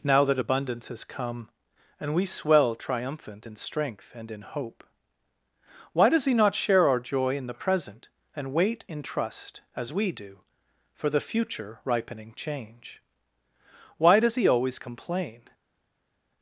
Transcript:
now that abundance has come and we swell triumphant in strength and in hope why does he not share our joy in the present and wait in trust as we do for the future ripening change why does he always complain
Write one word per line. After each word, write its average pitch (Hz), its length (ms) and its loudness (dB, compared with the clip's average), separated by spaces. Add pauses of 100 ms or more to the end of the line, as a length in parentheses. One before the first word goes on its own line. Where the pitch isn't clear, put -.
now 143 220 4
that 131 140 0
abundance 127 520 -4
has 117 140 -8
come 120 460 -8 (500)
and 151 160 -4
we 185 100 2
swell 151 500 4
triumphant 120 760 -6
in 110 80 -12
strength - 600 -6
and 113 160 -12
in 104 120 -10
hope 120 400 -10 (1080)
why 190 180 6
does 311 140 2
he 262 100 2
not 214 180 4
share 185 340 4
our 131 120 4
joy 131 360 0
in 131 120 -6
the 120 80 -8
present 156 540 -4 (260)
and 135 180 -6
wait 202 340 0
in 151 140 -8
trust - 600 -6 (140)
as 123 200 -6
we 202 160 0
do 101 300 -14 (520)
for - 160 -2
the 139 120 2
future 117 600 -6
ripening 113 520 -4
change 120 680 -10 (960)
why 175 220 8
does 226 160 2
he 226 120 2
always 127 300 2
complain 123 720 -8 (920)